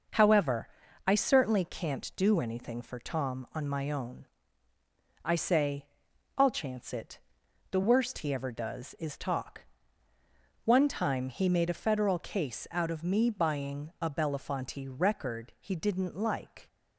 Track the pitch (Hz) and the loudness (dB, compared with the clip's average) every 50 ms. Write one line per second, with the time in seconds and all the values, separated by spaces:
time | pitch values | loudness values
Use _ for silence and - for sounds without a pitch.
0 | _ _ - - 214 208 214 208 170 139 120 113 - - - - - - - - | _ _ 4 6 6 8 8 6 4 2 0 -2 -4 -8 -20 -20 -20 -20 -20 -4
1 | _ - 202 208 - - 277 262 240 - 220 196 175 - - - 180 156 135 - | _ 2 2 2 4 6 6 6 6 6 2 2 0 -2 -4 -4 -2 -2 -2 -4
2 | - - - - 185 208 220 175 127 113 113 120 - - 117 120 - - - 120 | -6 -10 -2 2 2 4 4 4 2 -2 -4 -6 -6 -6 -6 -6 -6 -8 -10 -10
3 | _ - - 165 143 131 127 131 131 - - 156 147 143 143 139 139 143 147 143 | _ -4 -2 -2 -2 -2 -4 -6 -8 -8 -6 -4 -4 -2 -2 -2 -2 -2 -2 -2
4 | 127 123 127 127 131 _ _ _ _ _ _ _ _ _ _ _ _ _ _ _ | -4 -6 -8 -14 -18 _ _ _ _ _ _ _ _ _ _ _ _ _ _ _
5 | _ _ _ _ - 147 175 165 - - 185 156 147 143 143 143 - _ _ _ | _ _ _ _ -2 -2 -2 -2 2 2 2 2 2 0 -2 -6 -10 _ _ _
6 | _ _ _ _ _ _ _ - 277 262 - - - 135 127 127 - - - 117 | _ _ _ _ _ _ _ 2 2 2 2 -2 -6 -6 -8 -8 -8 -6 -6 -6
7 | - _ - - _ _ _ _ _ _ _ _ _ _ - 190 185 208 240 262 | -6 _ -18 -20 _ _ _ _ _ _ _ _ _ _ -2 0 4 6 6 4
8 | 247 - - - - 147 139 127 127 131 117 - 113 110 113 120 127 - - - | 4 0 -6 -6 -4 -2 -2 -2 -2 -4 -4 -4 -4 -4 -4 -6 -10 -12 -8 -6
9 | 160 151 - - - 190 175 127 - - - - - - _ _ _ _ _ _ | -6 -6 -6 -6 -4 -2 -2 -2 -2 -6 -16 -20 -20 -20 _ _ _ _ _ _
10 | _ _ _ _ _ _ _ _ _ _ _ _ _ 220 240 262 285 277 - - | _ _ _ _ _ _ _ _ _ _ _ _ _ 4 4 4 4 2 0 -2
11 | 185 151 135 127 131 - - - 190 180 180 175 170 165 175 - - 220 214 208 | 0 0 0 0 -2 -4 -2 0 2 2 4 2 2 0 -2 -2 0 0 0 2
12 | 214 202 185 170 - - - 208 156 127 - - - - - 175 170 160 165 151 | 2 0 0 -2 -4 -4 -2 -2 -2 -2 -6 -10 -12 -6 -4 -2 -2 -2 -4 -4
13 | 160 175 196 214 233 240 214 - 175 156 151 143 139 139 139 143 147 160 _ _ | -2 0 2 2 2 2 2 0 0 0 0 -2 -4 -4 -6 -6 -8 -10 _ _
14 | 170 160 139 - 156 147 143 135 - - 143 135 131 - - 139 135 135 127 131 | -6 -4 0 0 0 0 -2 -4 -4 -4 -4 -4 -4 -6 -8 -8 -8 -8 -4 0
15 | 175 202 214 - - 127 117 113 117 - _ _ _ - 190 160 - 208 185 185 | 0 0 0 0 -4 -6 -4 -6 -10 -14 _ _ _ -6 -6 -2 -2 -2 0 0
16 | 185 175 - 170 214 226 165 110 - - _ - - _ _ _ _ _ _ | -4 -4 -4 -4 -2 -2 -2 -4 -6 -12 _ -20 -20 _ _ _ _ _ _